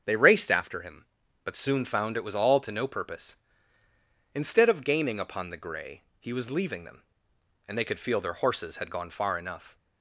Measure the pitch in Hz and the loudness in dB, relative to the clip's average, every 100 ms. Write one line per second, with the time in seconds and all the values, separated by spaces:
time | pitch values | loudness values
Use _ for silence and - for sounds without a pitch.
0 | - 107 147 214 - 90 - 87 85 76 | 0 6 8 8 4 0 0 -10 -12 -16
1 | _ _ _ _ - - 135 139 123 107 | _ _ _ _ -10 -4 0 0 0 -2
2 | 107 113 101 101 117 139 135 107 131 104 | -2 -4 -4 2 4 4 2 -6 -4 -6
3 | 90 85 - - _ _ _ _ _ _ | -8 -10 -12 -16 _ _ _ _ _ _
4 | _ _ _ 143 151 - 233 180 135 151 | _ _ _ -6 2 6 6 4 0 0
5 | 147 104 92 98 90 82 85 80 69 73 | 0 -2 -6 -6 -8 -8 -8 -8 -10 -14
6 | _ _ 120 123 117 147 190 87 78 64 | _ _ -8 -6 -4 -4 -4 -6 -12 -20
7 | _ _ _ _ _ _ - 107 113 101 | _ _ _ _ _ _ -8 -4 -2 -4
8 | - 110 90 85 131 - 82 - 82 90 | 0 0 0 0 0 0 -8 -8 -6 -6
9 | 87 - 101 87 90 82 - _ _ _ | -8 -2 -2 -2 -4 -10 -14 _ _ _